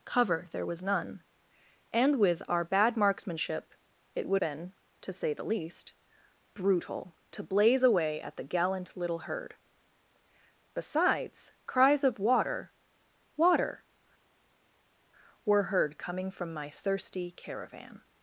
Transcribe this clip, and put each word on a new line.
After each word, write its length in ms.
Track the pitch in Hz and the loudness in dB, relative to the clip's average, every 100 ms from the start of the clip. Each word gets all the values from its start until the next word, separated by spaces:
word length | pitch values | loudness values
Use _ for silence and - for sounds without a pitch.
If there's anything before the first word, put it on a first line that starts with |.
Cover 420 | - 254 220 160 170 | -2 0 2 0 -2
there 140 | 185 | -6
was 180 | 175 170 | -4 -4
none, 400 | 185 190 180 196 _ _ _ _ _ _ _ | -2 -2 -4 -12 _ _ _ _ _ _ _
and 240 | 226 269 277 | 2 2 4
with 240 | 190 170 - | 4 2 -2
our 180 | 175 | -2
bad 320 | 170 190 220 220 | 2 2 2 4
marksmanship 760 | 202 190 - 165 - 160 _ _ _ _ _ | 2 2 -6 -6 -4 -6 _ _ _ _ _
it 120 | - - | -8 -2
would 140 | 190 | 0
been 360 | 165 143 180 _ _ _ | 0 -4 -12 _ _ _
(to 100 | - | -12
say 200 | 180 160 | -4 -4
the 120 | 147 | -2
least) 500 | 160 214 160 - - _ _ _ _ _ _ | -2 -4 -4 -10 -14 _ _ _ _ _ _
brutal 600 | - 190 180 - - 175 _ _ | -2 2 2 0 -8 -8 _ _
to 140 | - | -12
blaze 400 | 160 196 214 254 | -2 4 4 6
away 360 | 254 196 156 151 | 4 4 2 -2
at 160 | 143 - | -8 -10
the 80 | |
gallant 520 | 139 175 180 190 180 - | -4 0 0 -2 -6 -6
little 240 | 175 165 | -4 -4
herd. 340 | 175 151 - - _ _ _ _ _ _ _ _ _ _ _ | -4 -8 -8 -16 _ _ _ _ _ _ _ _ _ _ _
Besides, 760 | - - 302 349 165 131 - - _ - | -8 -2 0 2 0 -4 -10 -12 _ -4
cries 340 | 254 269 294 | 4 4 6
of 160 | 269 214 | 2 2
"water!" 540 | 208 247 165 110 - _ _ _ _ _ _ - | 2 2 2 -4 -8 _ _ _ _ _ _ 2
"water!" 480 | 339 302 156 - _ _ _ _ _ _ _ _ _ _ _ _ _ _ - _ - | 4 4 0 -6 _ _ _ _ _ _ _ _ _ _ _ _ _ _ -20 _ 2
were 180 | 202 | 2
heard 340 | 180 190 151 - | 4 0 0 -2
coming 320 | - 180 185 | -8 -6 -6
from 220 | - 170 | -6 -8
my 180 | 160 147 | -6 -10
thirsty 600 | - 202 196 - 185 175 | -6 -2 -2 -2 -6 -6
caravan. 720 | 175 - 123 90 - - - _ _ | -10 -10 -10 -10 -14 -16 -18 _ _